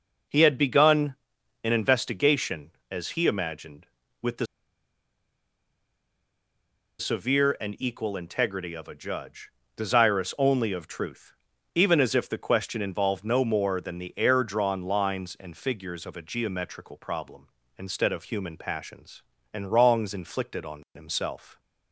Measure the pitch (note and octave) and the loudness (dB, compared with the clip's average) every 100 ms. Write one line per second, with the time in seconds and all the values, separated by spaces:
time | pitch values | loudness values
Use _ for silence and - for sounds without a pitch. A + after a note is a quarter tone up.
0 | _ _ _ D3 D#3+ B2+ C#3 C#3 D#3 D3+ | _ _ _ 6 6 6 4 6 8 6
1 | D3 - _ _ _ _ A2+ A#2 G#2+ B2+ | 2 -4 _ _ _ _ 0 2 4 2
2 | - F#2+ C#3+ D3 - E2 D2+ _ _ F#2 | 2 2 2 2 -2 -8 -10 _ _ -8
3 | E2+ - E3 G#2 E2 D#2 D#2 D2+ _ _ | -6 0 0 0 -4 -6 -14 -18 _ _
4 | _ _ A#2+ A#2+ A#2+ _ _ _ _ _ | _ _ -6 -4 -8 _ _ _ _ _
5 | _ _ _ _ _ _ _ _ _ _ | _ _ _ _ _ _ _ _ _ _
6 | _ _ _ _ _ _ _ _ _ - | _ _ _ _ _ _ _ _ _ -12
7 | - G#2+ A#2+ C#3 C#3 - G2+ - B2+ - | -6 -4 0 0 0 -2 -6 -6 -8 -4
8 | A2 F#2+ F2 - A#2+ F#2+ F2 E2 D#2+ D2+ | -4 -4 -6 -2 -2 -2 -6 -10 -12 -12
9 | G2 F2 C#2 - - _ _ - G#2 A#2+ | -6 -6 -8 -16 -20 _ _ -8 2 6
10 | A2+ G2+ F#2 - C#3 C3+ A2+ F#2 E2+ - | 6 4 -2 2 2 4 0 -2 -6 -6
11 | F2+ C2+ - _ _ _ _ E3 F#3+ E3 | -6 -6 -20 _ _ _ _ 0 4 4
12 | A#2+ B2+ - A2 - A#2 - A2 G2+ F#2 | 4 2 0 -8 2 2 2 -6 -4 0
13 | G2 G2 A2 B2+ B2 G#2+ G2 F#2 E2 F2 | 0 0 0 0 2 2 0 -2 -4 -8
14 | F2+ - A2+ C3 A2+ G#2 G2 F#2+ F2+ G2+ | -8 0 2 2 0 0 0 0 -2 0
15 | G2 F#2+ F2+ - F2+ E2 C3+ A2 F#2 F2 | 0 -2 -8 -10 -14 -6 -6 -4 -6 -8
16 | E2+ E2+ E2 A#2+ A2 F#2 F2+ - - D2+ | -8 -12 -8 -4 -2 -4 -6 -10 -14 -14
17 | - E2 D2+ C#2+ C#2 _ _ - F#2+ - | -6 -6 -6 -14 -20 _ _ -12 -10 -2
18 | A2 F2+ - G#2+ F#2 D#2+ - D#2+ - D2+ | 0 0 -4 -6 -6 -8 -8 -8 -10 -18
19 | D2+ - _ _ _ G#2+ G2 A2+ B2 A#2 | -20 -20 _ _ _ -10 0 6 6 4
20 | G#2 G2 F2 - B2 F#2 D#2 D2+ - - | -2 -6 -6 -6 -4 -6 -8 -12 -16 -18
21 | D#2 - F2 C2+ - - _ _ _ | -8 -4 -4 -6 -16 -20 _ _ _